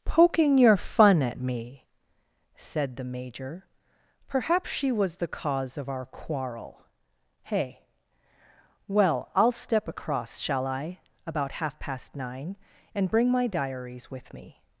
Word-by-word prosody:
"Poking 325 -4 +6
your 230 -5 +9
fun 200 -4 +6
at 125 -2 -2
me," 125 +1 -6 0.7
said 140 -5 -1
the 130 - -7
Major. 130 +7 -8 0.6
"Perhaps 335 +7 0
she 270 -2 0
was 195 -7 0
the 175 - -2
cause 135 -3 -4
of 140 -1 -6
our 130 -1 -5
quarrel, 130 -4 -8 0.6
hey? - - -3 1.1
Well, 195 -4 +2
I'll 235 - +6
step 225 -2 +1
across, 130 -6 -4
shall 135 -2 -1
I, 145 +7 -5 0.3
about 145 -4 -3
half 150 -2 -5
past 135 0 -5
nine, 135 +8 -7 0.4
and 195 -3 0
bring 235 +4 +3
my 250 -1 +2
diaries 130 - -5
with 130 -1 -12
me?" - - -16
150 Hz, 135 wpm, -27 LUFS, 130-210 Hz, 1.1 s, your